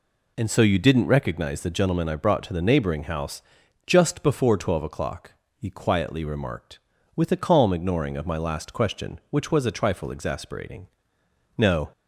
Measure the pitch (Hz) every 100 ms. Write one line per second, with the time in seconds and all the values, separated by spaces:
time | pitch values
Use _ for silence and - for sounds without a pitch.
0 | _ _ _ - 110 - 107 98 127 127
1 | 85 135 - 85 73 71 90 85 95 87
2 | 80 78 107 98 - 87 90 143 95 76
3 | - 78 69 - _ _ _ _ - 180
4 | 170 - 151 - 127 104 - 80 78 -
5 | 69 - - _ _ _ 95 - - 90
6 | 76 82 76 73 65 58 _ - _ _
7 | _ - 165 180 - 165 110 87 92 87
8 | 71 71 80 80 82 78 - - 107 -
9 | - - _ 143 - 156 120 - 110 90
10 | 65 67 80 71 - 50 50 101 95 _
11 | _ _ _ _ _ - 104 82 73 _